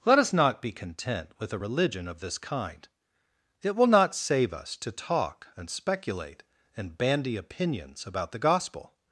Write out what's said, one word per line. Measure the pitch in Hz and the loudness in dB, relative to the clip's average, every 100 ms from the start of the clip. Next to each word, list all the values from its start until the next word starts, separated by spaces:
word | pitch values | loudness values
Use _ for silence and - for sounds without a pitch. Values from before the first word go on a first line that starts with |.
Let | - 277 | 8 6
us | 254 | 6
not | 175 139 110 | 4 4 2
be | 117 | -8
content | - 90 82 - 104 78 _ | -8 -10 -8 -4 -4 -6 _
with | 107 | -6
a | 104 | -6
religion | 101 135 175 98 87 | -4 0 0 -2 -8
of | 82 | -8
this | 92 - | -8 -8
kind. | - 139 92 82 - _ _ _ _ _ _ _ | -6 -6 -6 -10 -20 _ _ _ _ _ _ _
It | 196 | -4
will | 202 247 | 4 6
not | 208 185 | 8 6
save | - - 139 117 | 0 0 2 2
us | 82 - - | -2 -12 -10
to | - | -10
talk | - - 165 82 - - - | -10 -2 0 0 -6 -20 -14
and | 85 | -12
speculate, | - - 190 147 92 76 - _ _ _ - | -6 -4 -4 -4 -6 -8 -14 _ _ _ -10
and | 92 82 | -10 -2
bandy | 123 143 131 107 | 0 0 0 -4
opinions | - - 180 117 69 67 - | -8 -4 -2 -2 -8 -14 -8
about | 95 85 | -6 -6
the | 113 | 0
Gospel. | 151 180 - - - _ _ | 2 2 -2 -12 -16 _ _